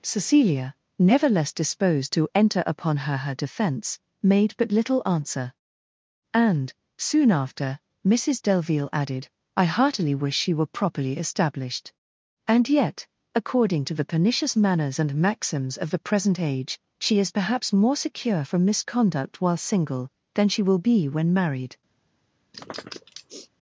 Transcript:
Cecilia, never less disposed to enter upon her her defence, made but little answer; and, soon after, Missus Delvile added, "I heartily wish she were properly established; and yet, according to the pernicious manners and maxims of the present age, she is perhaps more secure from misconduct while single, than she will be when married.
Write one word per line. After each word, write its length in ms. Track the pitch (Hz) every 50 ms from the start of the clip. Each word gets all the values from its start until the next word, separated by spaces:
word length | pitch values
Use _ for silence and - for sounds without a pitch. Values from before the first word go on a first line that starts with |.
| -
Cecilia, 680 | - - 208 - - 294 294 262 190 147 131 127 131 - _ _ _ _
never 320 | - 180 185 233 285 - 277
less 240 | 214 170 147 - -
disposed 580 | - 156 - - _ 196 185 160 139 135 - -
to 140 | 165 156 - _
enter 300 | 196 214 208 - 190 -
upon 400 | - 156 - - 165 151 143 139
her 120 | 147 143
her 180 | 135 135 143 131
defence, 640 | - 147 135 - - 220 175 135 - - - - - _ _ _ _ -
made 320 | 190 196 202 208 214 -
but 140 | - 233 -
little 320 | 202 220 226 - 262 254 -
answer; 480 | 196 175 156 143 - - 135 127 127 _ _ _ _ _ _ _ _ _ _ _ _ _ _ _ _ -
and, 400 | 226 233 220 175 147 131 127 - _ _ _ _
soon 340 | - - - - 311 302 233
after, 460 | 180 143 135 131 - - 143 135 139 - _ _ _ _ _
Missus 380 | 185 220 240 - 302 269 -
Delvile 480 | - 208 190 180 156 170 156 147 143 139
added, 380 | - 147 143 135 135 131 135 _ _ _ _ _ _
"I 100 | - 180
heartily 500 | 165 165 - 262 285 277 - 175 147 143
wish 200 | 139 143 139 139
she 200 | - - 190 165
were 240 | 151 160 - - -
properly 400 | - 139 _ - 135 131 135 175
established; 760 | 165 - - - 180 147 - 139 131 127 - - _ - _ _ _ _ _ _ _ _ _ _ _
and 200 | - 220 240 233
yet, 380 | 262 294 294 226 143 - - - _ _ _ _ _ _
according 500 | 226 - - - 254 233 196 185 151 135
to 80 | - 170
the 120 | 151 147
pernicious 500 | - 170 160 170 220 247 - 311 - -
manners 420 | 220 202 196 185 165 151 135 135
and 160 | - 160 147 139
maxims 640 | 151 170 196 226 _ - - - 139 131 131 131
of 140 | - 175 156
the 100 | - 170
present 380 | _ - 214 202 185 202 180 185
age, 400 | 175 147 135 131 131 - - _ _ _ _
she 220 | _ - - 226 202
is 120 | 196 190
perhaps 440 | _ 214 185 185 240 247 - - -
more 220 | 196 208 240 285
secure 500 | - - 311 _ - - 240 208 160 143
from 180 | - - 175 180
misconduct 800 | 196 214 - - - - 240 233 190 151 139 135 - - -
while 160 | 185 180 170 165
single, 520 | - - 220 190 160 143 135 127 127 131 _ _ _ _
than 160 | _ - 208 202
she 140 | - -
will 160 | 202 185 190 180
be 320 | 170 240 240 214 156 139
when 240 | 143 156 160 170 180
married. 420 | 190 185 160 135 127 127 127 - _ _ _ _ _ _ _ _ _ _ _ _ _ _ _ - - - - - - - - - - _ _ _ - _ _ - - - _ _ _ _